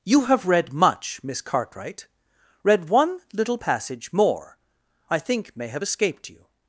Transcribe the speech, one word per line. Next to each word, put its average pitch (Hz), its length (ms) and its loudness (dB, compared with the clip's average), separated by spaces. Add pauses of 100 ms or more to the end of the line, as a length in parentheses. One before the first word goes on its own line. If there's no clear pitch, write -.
You 254 220 4
have 247 220 2
read 170 260 2
much, 156 500 0
Miss 131 180 -8
Cartwright, - 640 -8 (560)
read 190 260 2
one 311 300 2 (140)
little 220 240 -2
passage 127 580 -4
more, 165 460 0 (500)
I 160 80 0
think 226 400 -4
may 120 100 -8
have 143 160 -6
escaped - 480 -4
you. - 180 -20 (220)